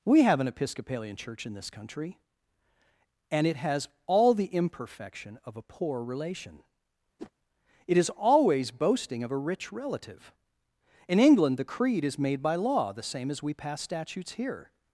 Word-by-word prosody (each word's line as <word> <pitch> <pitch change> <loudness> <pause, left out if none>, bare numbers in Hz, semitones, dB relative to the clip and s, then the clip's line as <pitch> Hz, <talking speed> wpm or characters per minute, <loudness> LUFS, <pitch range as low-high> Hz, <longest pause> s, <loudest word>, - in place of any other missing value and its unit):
We 295 +7 +8
have 180 - +5
an 135 - 0
Episcopalian 125 -5 -6
Church 115 +2 -11
in 115 - -9
this 100 -1 -10
country, 150 - -11 1.1
and 155 0 +1
it 165 0 +1
has 145 -2 -3 0.2
all 225 +7 +7
the 205 -4 -1
imperfection 130 - -6
of 125 -3 -15
a - - -11
poor 130 0 -6
relation. 125 - -9 1.3
It 175 - +4
is 175 - +4
always 210 - +4
boasting 130 - -1
of 120 - -8
a - - -1
rich 165 +7 -5
relative. 270 +3 -9 0.8
In 180 +2 +3
England 235 - +8
the 135 - -4
creed 240 - -1
is 145 -1 -3
made 140 -1 -1
by 155 +3 0
law, 240 +11 0
the - - -13
same 135 -3 -6
as 145 - -7
we 150 0 -4
pass 145 0 -8
statutes 170 +1 -8
here. 250 +3 -8
150 Hz, 165 wpm, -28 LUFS, 130-185 Hz, 1.3 s, We